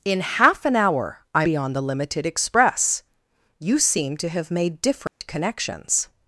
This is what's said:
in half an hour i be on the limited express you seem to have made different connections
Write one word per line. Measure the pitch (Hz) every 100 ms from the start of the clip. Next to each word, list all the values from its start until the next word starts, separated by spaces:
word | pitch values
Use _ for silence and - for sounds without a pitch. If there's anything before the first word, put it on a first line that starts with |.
in | 202 190
half | 165 - 262 392
an | 294
hour | 233 202 143 92 - _
i | -
be | 156 151
on | 135
the | 135
limited | 135 135 143 -
express | 165 - - 226 247 - - - _ _ _ _ _ _
you | 160 294
seem | - 180 139 151
to | 170
have | 170 156
made | 175 175 160
different | 269 277 - _ -
connections | 160 185 - - 85 - - - _